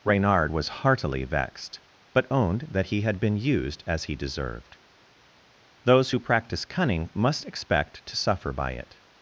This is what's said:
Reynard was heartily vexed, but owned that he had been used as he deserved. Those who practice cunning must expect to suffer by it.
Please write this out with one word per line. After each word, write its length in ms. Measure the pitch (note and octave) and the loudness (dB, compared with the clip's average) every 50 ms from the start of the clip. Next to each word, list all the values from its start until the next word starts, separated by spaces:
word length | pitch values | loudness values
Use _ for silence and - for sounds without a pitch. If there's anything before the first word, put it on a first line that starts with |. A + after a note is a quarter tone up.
| _ | _
Reynard 480 | G#2+ G#2 G2 G2 G2+ G2+ F2+ D#2 D2 | 4 4 4 6 4 4 4 4 2
was 300 | D#2 D#2+ D2 - - - | 0 -2 -2 -4 -8 0
heartily 460 | - C3+ C3 - - D2+ C2 C2+ C2 | 2 2 2 2 0 -4 -2 -4 -4
vexed, 540 | B1+ D2+ C#2+ C2 - - - - - - - _ _ _ _ _ _ _ | -2 -2 -2 -2 -4 -8 -16 -16 -16 -16 -18 _ _ _ _ _ _ _
but 160 | C3 - - | 0 0 2
owned 340 | C3 C3+ A2+ E2+ F2+ A#2+ D3+ - | 0 2 2 2 0 -2 -4 -2
that 160 | - F#2+ F#2+ | -2 -2 -2
he 160 | - G#2 G#2 | 0 0 0
had 180 | G#2 A2 G#2 F2+ | 0 0 0 0
been 160 | A2+ G#2+ G#2 | 0 0 0
used 480 | G2+ A2+ C#3+ C#3 F2 B1+ C#2 D2+ - - | 0 0 0 0 0 0 -4 -8 -8 -4
as 180 | - E2 D#2+ - | -4 -4 -4 -2
he 120 | - D2+ | -6 -6
deserved. 640 | C#2+ C#2+ C2+ C2 - C2+ B1 A1+ A1+ - - - - _ _ _ _ _ _ _ _ _ _ _ _ _ _ _ _ _ _ _ _ _ | -6 -6 -6 -4 -6 -6 -6 -8 -10 -14 -20 -20 -20 _ _ _ _ _ _ _ _ _ _ _ _ _ _ _ _ _ _ _ _ _
Those 280 | A#2+ B2+ C3 C3 - | 6 6 6 6 2
who 100 | - A#2+ | 0 -2
practice 440 | - - B2 A2+ - - A2+ G#2 - | 0 2 0 0 0 -2 -8 -8 -8
cunning 460 | _ - - F3+ C3+ F2+ D#2+ E2 - _ | _ -2 0 0 2 2 0 -2 -4 _
must 320 | - A2 C3+ D#3 - - | 0 0 0 0 -2 -10
expect 600 | - - - - _ F#2 D2+ D2 - - - _ | -12 -14 -14 -4 _ 0 0 0 -2 -8 -20 _
to 100 | - - | -10 -8
suffer 360 | - - A#2 G2 F2+ - D2 | -4 -2 -2 -2 -2 -2 -6
by 200 | C2 C2 C#2 C2 | -4 -4 -4 -6
it. 280 | B1+ A#1+ - _ - - _ _ _ _ | -6 -8 -12 _ -20 -20 _ _ _ _